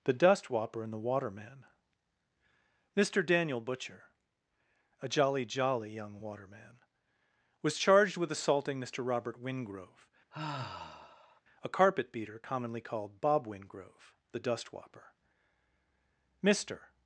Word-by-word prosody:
THE 135 - +3
DUST 185 +8 +6
WHOPPER 115 -1 -3
AND 110 0 -9
THE 110 - -7
WATERMAN. 125 0 -4 1.3
Mister 205 0 +4
Daniel 170 -9 +2
Butcher, 130 +2 -8 1.0
"a 135 - -6
jolly 135 +1 +3
jolly 125 -1 -1
young 105 -1 -12
waterman," 105 +3 -15 0.8
was 155 -1 0
charged 195 -1 +7
with 170 -3 -2
assaulting 140 -2 0
Mister 125 +1 -6
Robert 120 -1 -3
Wingrove, 120 -8 -9 1.6
a - - -6
carpet 190 0 +4
beater 110 -2 -9
commonly 120 -1 -6
called 105 -3 -8
"Bob 150 -3 +2
Wingrove, 100 -2 -16 0.2
the - - -6
dust - - -3
whopper." - - -18 1.3
Mister. 205 +1 +2
125 Hz, 115 wpm, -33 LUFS, 110-145 Hz, 1.6 s, charged